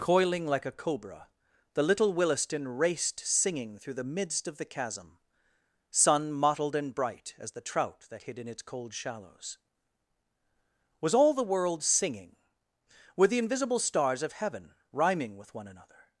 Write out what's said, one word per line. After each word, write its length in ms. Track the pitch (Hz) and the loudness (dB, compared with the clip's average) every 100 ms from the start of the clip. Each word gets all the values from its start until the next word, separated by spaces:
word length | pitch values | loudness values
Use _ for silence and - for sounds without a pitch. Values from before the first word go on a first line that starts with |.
Coiling 460 | - 185 185 175 160 | 6 4 4 0 -2
like 180 | 139 | -2
a 60 | 135 | -2
cobra, 560 | - 170 135 101 80 - _ _ _ _ | -6 -4 -4 -6 -16 -20 _ _ _ _
the 80 | - | 0
Little 280 | 151 202 214 | 2 4 4
Williston 560 | 170 175 139 - 151 135 | 4 2 2 -2 -4 -6
raced 520 | 123 170 160 - - | 0 0 0 -4 -4
singing 540 | - - 196 156 113 101 | -2 0 0 -2 -8 -10
through 160 | - | -8
the 180 | 127 127 | -6 -4
midst 360 | 170 185 - 180 | -4 -4 -4 -6
of 100 | 151 | -10
the 80 | |
chasm, 540 | 156 143 120 101 87 82 _ _ _ _ _ _ _ | -10 -6 -6 -8 -14 _ _ _ _ _ _ _ _
sun 400 | - - 147 151 | 4 6 6 2
mottled 440 | 143 147 147 147 | 2 2 2 -2
and 200 | 147 143 | -2 -4
bright 400 | 117 123 98 - - | -2 -4 -4 -16 -12
as 140 | 110 | -12
the 100 | - | -12
trout 460 | - 165 117 - - | -4 -2 -2 -6 -18
that 140 | 107 | -14
hid 160 | - 120 | -12 -10
in 80 | 117 | -10
its 160 | 113 | -12
cold 320 | - 127 120 | -10 -10 -10
shallows. 640 | 110 135 113 92 73 - - _ _ _ _ _ _ _ _ _ _ _ _ _ _ | -10 -10 -10 -16 -16 -16 -16 _ _ _ _ _ _ _ _ _ _ _ _ _ _
Was 120 | 156 | 2
all 220 | 233 302 | 6 6
the 80 | 269 | 6
world 400 | 220 190 180 165 | 0 0 0 -2
singing? 520 | - - 185 107 87 _ _ _ _ _ _ - - | 0 2 0 -4 -14 _ _ _ _ _ _ -20 -14
Were 120 | - 190 | 4 4
the 100 | 240 | 4
invisible 400 | 226 254 262 240 | 0 -2 0 -2
stars 460 | - 170 135 127 | 0 2 0 0
of 80 | 151 | -4
heaven 420 | - 214 113 82 _ _ | -4 -6 -6 -14 _ _
rhyming 460 | 127 170 185 117 98 | 0 2 2 -4 -10
with 160 | 101 | -14
one 140 | 113 101 | -12 -12
another? 340 | 92 - - - _ | -16 -20 -20 -20 _